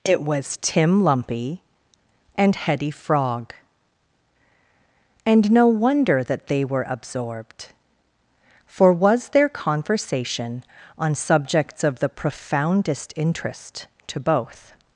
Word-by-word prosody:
It 180 -5 +2
was 145 -3 -3
Tim 180 +4 +3
Lumpy 130 0 -1 0.8
and 200 -1 +3
Hetty 150 -2 -2
Frog. 135 -6 -2 1.7
And 220 -1 +5
no 235 +1 +7
wonder 235 - +3
that - - -5
they 140 -1 0
were 130 -1 -3
absorbed, 115 -2 -9 1.0
for 185 -1 +5
was 200 +7 +3
their 285 0 +4
conversation 150 - -4 0.3
on 160 -1 -1
subjects 150 +1 0
of 145 -6 0
the 145 - 0
profoundest 155 +1 -2
interest 160 +1 -5 0.2
to - - -7
both? - - -3
155 Hz, 105 wpm, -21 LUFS, 130-195 Hz, 1.7 s, no